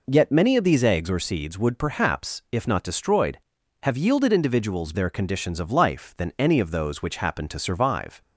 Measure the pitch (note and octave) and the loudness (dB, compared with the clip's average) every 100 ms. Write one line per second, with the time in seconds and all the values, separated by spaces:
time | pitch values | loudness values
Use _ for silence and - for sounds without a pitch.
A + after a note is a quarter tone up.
0 | - C#3+ C#3+ D3 A3+ B3+ F3+ C#3+ A#2 E2+ | 4 4 4 4 4 4 4 4 4 2
1 | E2 F#2 - F2 D2 F2+ A#2+ A#2+ D3+ - | 0 -2 -2 -4 -6 -2 -2 0 -6 0
2 | G#3+ D2 - - _ A#2+ B2 F#2+ - - | -2 -2 -6 -14 _ -4 0 -2 -2 -6
3 | - G3+ E2+ C2 _ _ _ _ C#3 B2+ | 0 0 0 -4 _ _ _ _ -4 0
4 | F#3+ C#4 B3+ F#3 C#3+ A#2+ G#2+ F2+ D#2+ E2+ | 0 2 4 2 2 0 0 -4 -4 -2
5 | F2+ - F#2 G2 - E2+ E2+ C#3 C3 C2+ | -2 -2 -4 -4 -4 -6 -2 0 0 -2
6 | - - F2 - D3 D3+ F2 D#2+ D2+ C#2+ | -14 -6 -6 0 2 2 2 -2 -2 -4
7 | E2+ - F2+ D2+ D2+ D2 - F2+ C3 F2+ | -8 -4 -6 -4 -8 -6 -6 0 0 -2
8 | G1+ - _ | -8 -18 _